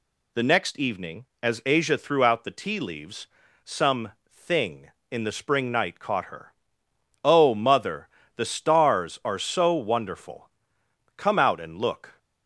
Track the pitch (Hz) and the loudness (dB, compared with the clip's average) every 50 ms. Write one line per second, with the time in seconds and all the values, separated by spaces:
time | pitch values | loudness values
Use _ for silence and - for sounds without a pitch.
0 | _ _ _ _ _ _ _ 120 117 131 165 190 - - - - 139 127 107 90 | _ _ _ _ _ _ _ -2 2 4 2 2 2 -4 -6 -4 -4 -4 -4 -6
1 | 92 82 80 104 123 _ _ _ - 117 113 110 _ 135 147 165 160 147 147 123 | -10 -12 -12 -14 -18 _ _ _ -4 -4 -4 -2 _ 2 2 2 2 0 -2 -2
2 | - - 143 139 123 120 117 - _ - - - - 196 214 202 139 92 80 73 | -2 -4 0 4 4 4 4 2 _ -14 -14 -10 -8 -8 -6 -6 -6 -8 -10 -12
3 | 76 87 101 - - _ _ _ _ _ _ _ _ - - - 156 139 131 120 | -14 -16 -16 -18 -18 _ _ _ _ _ _ _ _ -14 -4 0 2 2 2 0
4 | 113 107 - _ _ _ _ _ - - 175 160 120 90 73 69 - - _ _ | -4 -10 -14 _ _ _ _ _ -4 -2 0 0 0 -2 -6 -14 -20 -20 _ _
5 | _ _ 131 120 110 107 101 - - - 143 139 127 123 120 117 104 87 - _ | _ _ -8 -4 -4 -4 -6 -8 -2 -2 -2 0 0 -2 -2 -2 -2 -2 -6 _
6 | - - 104 92 - - - - - - _ _ _ _ _ _ _ _ _ _ | -6 -4 -4 -4 -4 -6 -16 -18 -18 -20 _ _ _ _ _ _ _ _ _ _
7 | _ _ _ _ - 143 165 170 156 135 113 104 113 131 139 131 104 95 80 73 | _ _ _ _ 2 6 6 8 6 6 4 2 2 4 4 4 2 -4 -8 -8
8 | - _ _ _ _ _ _ - 117 - - - _ 156 156 165 156 143 113 92 | -14 _ _ _ _ _ _ -6 -6 -6 -6 -4 _ 2 4 4 4 4 2 2
9 | 87 80 - - _ 113 98 92 - - - 185 175 170 175 156 113 101 113 117 | -2 -6 -12 -8 _ -6 -4 -4 -6 -4 0 0 2 2 2 0 0 0 0 0
10 | 110 92 85 - - - 67 - - _ _ _ _ _ _ _ _ _ _ _ | 0 -6 -10 -12 -12 -18 -18 -18 -20 _ _ _ _ _ _ _ _ _ _ _
11 | _ _ _ - - 202 214 170 139 120 90 80 85 80 80 87 117 113 78 _ | _ _ _ -2 -2 0 2 4 2 2 2 -2 -6 -12 -8 -4 -4 -4 -4 _
12 | - - _ _ _ _ _ _ _ | -16 -20 _ _ _ _ _ _ _